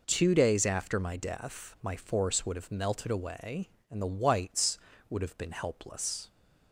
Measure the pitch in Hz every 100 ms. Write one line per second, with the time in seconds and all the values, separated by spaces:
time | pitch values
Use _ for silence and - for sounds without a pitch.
0 | - - 175 165 120 104 104 92 - 104
1 | 87 87 95 87 139 - - - 101 87
2 | - 110 92 - - 107 - 101 98 107
3 | 120 104 87 85 107 151 190 _ _ 107
4 | 95 95 131 107 92 - - - - -
5 | _ 104 92 - 87 87 87 - - -
6 | - - - _ _ _ _